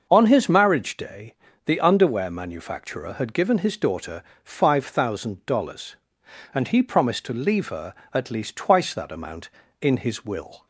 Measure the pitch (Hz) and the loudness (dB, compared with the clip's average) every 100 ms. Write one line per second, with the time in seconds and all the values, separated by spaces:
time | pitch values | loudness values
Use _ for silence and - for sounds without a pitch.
0 | _ 190 220 269 - 185 202 156 - - | _ 6 8 6 6 4 4 2 -2 -10
1 | - 101 113 _ _ _ - 160 165 196 | -12 -12 -18 _ _ _ -2 2 4 4
2 | 180 107 92 87 90 85 - 78 - - | 4 2 -4 -6 -8 -10 -10 -12 -10 -12
3 | 82 - 120 - 190 226 196 - 135 90 | -10 -6 -4 -2 0 2 0 0 -2 -2
4 | - 85 _ _ - - 165 143 131 - | -8 -12 _ _ -20 0 2 2 0 -2
5 | 123 104 113 95 - 120 76 - - - | -2 -4 -8 -10 -4 -4 -4 -12 -18 -20
6 | _ _ _ - - 135 123 240 254 180 | _ _ _ -20 -8 -4 0 0 2 2
7 | 123 113 - 117 160 214 - 82 85 - | 2 -4 -8 -4 -2 -2 -4 -10 -10 -16
8 | _ 135 127 110 107 - - 185 - - | _ -6 -4 -6 -6 -10 2 2 2 -8
9 | 78 80 78 80 - _ _ _ 147 127 | -10 -10 -10 -12 -16 _ _ _ 0 0
10 | 123 110 113 90 - - | -2 -6 -8 -8 -10 -20